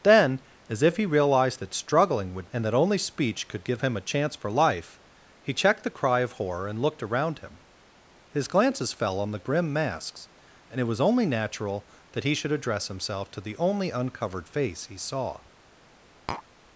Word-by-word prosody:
Then, 195 -11 +8 0.3
as 110 +2 -4
if 165 +2 +6
he 215 - +2
realized 135 -6 +4
that 95 -1 -10
struggling 95 -2 +3
would 95 -1 -10
and 120 -2 -2
that 110 +1 -1
only 190 +10 +5
speech 140 - -1
could - - -9
give 125 -2 -3
him 130 -3 +1
a - - -4
chance 145 +1 -1
for 105 - -6
life, 145 - +2 0.4
he - - -4
checked - - +4
the - - -1
cry 125 -2 +2
of 125 -1 -1
horror 95 -1 -5
and 110 +3 -6
looked 155 -2 0
around 135 +8 -1
him. - - -18 0.7
His 145 -3 -2
glances 255 +9 +3
fell 95 -2 -2
on 100 +1 -2
the 105 - -6
grim 150 - 0
masks, 155 -1 -3 0.4
and 130 - -6
it 120 - +1
was 115 +3 -1
only 230 +3 +5
natural 105 - -3 0.2
that - - -5
he 145 +2 +3
should 150 +1 -2
address 120 -9 -1
himself 100 0 -5
to - - -10
the 105 0 -10
only 185 +1 +1
uncovered 115 - -5
face 140 -4 -3
he 95 - -16
saw. - - -4
130 Hz, 190 wpm, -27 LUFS, 105-155 Hz, 0.7 s, Then